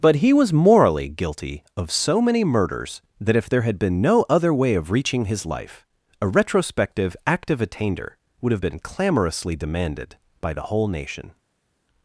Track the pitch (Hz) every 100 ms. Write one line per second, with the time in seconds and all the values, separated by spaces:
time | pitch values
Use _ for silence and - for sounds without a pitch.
0 | 160 151 233 285 247 156 180 226 110 76
1 | 69 76 85 73 69 71 _ - 82 -
2 | - 190 240 233 196 117 90 60 65 -
3 | _ _ 104 113 - 127 117 95 101 90
4 | 131 233 - 170 170 139 131 98 78 113
5 | 135 127 104 104 82 65 53 - _ _
6 | _ _ 101 123 214 196 - - 101 -
7 | 95 - - 175 - 139 104 - 107 82
8 | - _ _ _ 120 107 87 78 - -
9 | 196 139 85 - 90 78 78 85 85 73
10 | - - _ _ 82 76 - 107 107 82
11 | 67 - - _ _ _ _ _ _ _